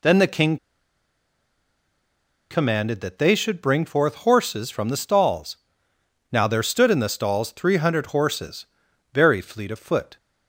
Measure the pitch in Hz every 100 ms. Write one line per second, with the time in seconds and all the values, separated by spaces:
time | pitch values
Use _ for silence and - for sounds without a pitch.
0 | 151 190 185 - 156 160 _ _ _ _
1 | _ _ _ _ _ _ _ _ _ _
2 | _ _ _ _ _ - 135 107 110 110
3 | 92 - 156 208 - 180 135 143 160 143
4 | 151 147 226 247 - 107 117 - 107 139
5 | - 202 165 85 78 - _ _ _ _
6 | _ _ _ 117 104 110 - - 247 170
7 | 104 - 104 101 113 - 175 190 160 160
8 | - 147 147 - 78 - - _ _ _
9 | _ 135 160 101 - 110 101 110 - 156
10 | - - _ _